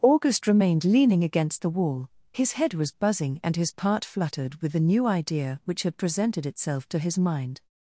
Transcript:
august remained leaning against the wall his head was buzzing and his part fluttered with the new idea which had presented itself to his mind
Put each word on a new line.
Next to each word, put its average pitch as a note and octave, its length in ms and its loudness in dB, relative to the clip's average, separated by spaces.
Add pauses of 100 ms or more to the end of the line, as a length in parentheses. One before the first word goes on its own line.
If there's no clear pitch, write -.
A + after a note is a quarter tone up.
august C#4 440 4
remained F#3+ 360 4
leaning G3+ 400 4
against D#3+ 380 -2
the F3 80 -2
wall D3+ 400 -4 (220)
his B3+ 220 -2
head D4 200 -2
was D#3 180 -2
buzzing E3 520 -2
and E3+ 120 0
his E3+ 160 -2
part G3+ 320 -2
fluttered C#3+ 580 -4
with D3+ 120 -4
the E3 60 0
new F#3+ 260 2
idea D3+ 600 -2
which - 180 -6
had F3 120 -2
presented F#3+ 500 -2
itself C#3 440 -4
to - 80 -4
his E3 220 -2
mind C#3+ 420 -2 (240)